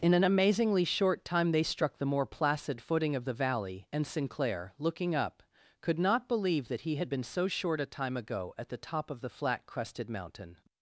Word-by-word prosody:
In 175 +1 +7
an 175 - +6
amazingly 195 +1 +5
short 185 +2 +2
time 170 -1 +2
they 155 -1 +5
struck 155 -1 0
the 140 - 0
more 140 0 +2
placid 145 -5 -1
footing 155 +2 +1
of 125 - -6
the 130 - -1
valley, 110 -7 -2
and 150 0 -1
Sinclair, 130 - -3
looking 165 +3 -1
up, 150 - -1 0.4
could 165 -1 0
not 235 +7 +3
believe 185 - +1
that 120 -3 -3
he 155 -1 -2
had 170 +2 -3
been 135 -3 -2
so 180 +10 -1
short 175 -4 0
a 145 - 0
time 130 -3 -4
ago 105 -6 -5
at 120 - -8
the 125 - -7
top 155 -2 -5
of 135 -5 -8
the 125 - -5
flat 90 - -2
crested - - -6
mountain. 90 -4 -9
150 Hz, 210 wpm, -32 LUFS, 125-175 Hz, 0.4 s, In